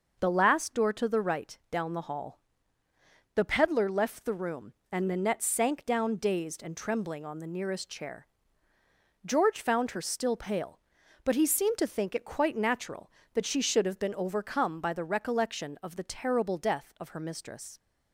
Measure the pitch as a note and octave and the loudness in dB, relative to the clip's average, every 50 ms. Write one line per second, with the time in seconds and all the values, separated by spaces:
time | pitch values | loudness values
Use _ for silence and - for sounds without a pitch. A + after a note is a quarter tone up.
0 | _ _ _ _ - F3+ F3+ F3+ F#3+ G#3+ C4+ D#4+ - - _ A#3+ A3 G#3+ G#3+ - | _ _ _ _ 0 2 4 6 6 6 6 4 0 -4 _ 2 2 2 2 0
1 | B3 A3 A3 A3 G3+ F3+ D#3+ D3+ - - - _ _ _ - E3+ E3 E3 E3+ E3+ | -2 0 0 0 2 0 -2 -2 -4 -10 -18 _ _ _ -4 -2 -2 -2 -4 -6
2 | E3 - D3 D3 B2+ B2+ - _ _ _ _ _ _ _ _ _ _ _ _ _ | -6 -6 -8 -8 -8 -10 -14 _ _ _ _ _ _ _ _ _ _ _ _ _
3 | _ _ _ _ _ _ _ G#3+ G#3 - - B3 D4+ E4+ D#4+ A#3+ G3+ G3 F#3+ G3 | _ _ _ _ _ _ _ 0 2 2 4 4 4 4 6 2 2 2 2 0
4 | G#3+ A#3 - - _ A#3+ G#3+ F3+ F#3 F3 D#3+ C3 G#2 G2+ - _ _ _ - F3+ | 0 0 -2 -6 _ -4 -4 -2 -4 -4 -4 -6 -10 -16 -20 _ _ _ -2 0
5 | F#3 F#3+ F3+ F#3 F#3+ G#3+ A#3 - - - - - A3+ C4 D4+ - _ - A#3+ A3+ | 0 0 0 0 2 0 0 0 0 -2 2 2 2 2 2 -2 _ 0 0 2
6 | A3+ A3+ A3+ F3+ - G#3 F#3+ F3 E3 D#3+ D3+ - - E3 E3 - - - A3+ A3+ | 2 0 0 0 0 0 0 0 -2 -6 -8 -10 -10 -10 -10 -6 -4 -2 -2 -2
7 | G3 E3 D#3+ D3 D3+ D3+ D3+ D#3 E3 E3 E3+ F3+ G3 F#3+ F#3+ F#3 - _ - - | -2 -4 -6 -8 -8 -10 -10 -8 -8 -6 -6 -4 -2 -2 -4 -4 -6 _ -10 -10
8 | D#3 C#3 B2+ A#2 - _ _ _ _ _ _ _ _ _ _ _ _ _ _ _ | -10 -10 -10 -12 -18 _ _ _ _ _ _ _ _ _ _ _ _ _ _ _
9 | _ _ _ _ - F3 A#3+ D4 F#4 A4 - - - B3 A3+ A#3 B3 A#3+ - F#3 | _ _ _ _ -6 2 4 6 6 6 4 2 0 2 2 2 2 0 -2 -6
10 | - - - - - B3 A#3 A3 - F#3+ G#3+ F3+ - - - _ _ _ _ _ | -4 -4 -4 0 0 0 0 -2 -2 -2 -2 -2 -2 -4 -10 _ _ _ _ _
11 | _ _ - _ _ C4+ B3 C4 D#4 C#4+ - - G4 G#4+ A#4 - E4 - - - | _ _ -20 _ _ 2 4 4 4 4 4 2 2 2 2 2 0 0 0 -2
12 | G3+ F#3 - - - - - - C#4+ D#4+ - A3+ G#3 A3+ B3 A#3+ - - C#3+ - | -2 0 -2 -6 -6 -4 0 2 2 2 2 0 0 0 0 0 -4 -10 -10 -12
13 | - _ _ - _ _ _ A#3 G3+ - - C#4 - - - A3+ G3 F#3 F3+ _ | -14 _ _ -20 _ _ _ -2 -2 0 -2 0 0 4 4 4 2 2 -2 _
14 | G3+ G3 G3 G3 F#3 F#3 G3 G#3 G3+ - - C#4+ C4 F3+ D#3+ E3 D#3+ E3+ E3 F3 | -4 -4 -2 -2 -4 -2 -2 -4 -4 -2 0 0 0 0 0 -2 -4 -4 -2 -4
15 | E3 D#3+ G3+ G#3+ - B3 A#3+ A3+ A3+ A3 - - - C#3+ C#3+ - - F3 E3+ - | -2 -2 -2 -2 0 0 0 0 0 0 -2 -8 -6 -8 -8 -10 -10 -10 -8 -8
16 | F3+ - - - - B3+ B3+ A#3+ G#3+ G3 F#3 D#3+ - A3 E3+ C#3+ - - _ _ | -8 -8 -10 -4 -2 2 2 2 2 0 -2 0 2 0 0 0 -4 -14 _ _
17 | E3+ - - E3 D#3+ D#3+ E3 - - - - - - - - - _ _ _ _ | -14 -10 -10 -8 -8 -6 -8 -8 -10 -12 -12 -12 -14 -16 -16 -20 _ _ _ _
18 | _ _ | _ _